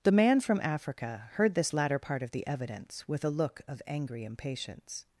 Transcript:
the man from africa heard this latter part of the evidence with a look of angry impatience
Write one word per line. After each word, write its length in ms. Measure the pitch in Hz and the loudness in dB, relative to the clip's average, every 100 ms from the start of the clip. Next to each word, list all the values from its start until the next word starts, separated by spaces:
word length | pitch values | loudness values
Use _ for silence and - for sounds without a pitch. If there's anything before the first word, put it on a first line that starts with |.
the 80 | 202 | 6
man 300 | 202 226 269 | 8 8 6
from 180 | - 202 | 4 0
africa 680 | - 151 - - 117 110 113 | 2 -2 -4 -8 -8 -8 -8
heard 200 | - 214 | 2 2
this 200 | 180 160 | 4 0
latter 260 | 151 147 139 | 0 2 0
part 240 | - 135 | -2 -4
of 80 | 127 | -4
the 160 | 131 - | -6 -4
evidence 600 | 135 120 101 - - - | -4 -6 -8 -12 -14 -6
with 160 | 147 | -2
a 60 | 151 | -2
look 320 | 147 151 - - | 0 -2 -2 -12
of 160 | 131 | -12
angry 380 | - 147 139 117 | -6 -6 -4 -6
impatience 800 | 110 113 139 131 - 120 - - - _ | -10 -8 -6 -6 -8 -12 -12 -14 -14 _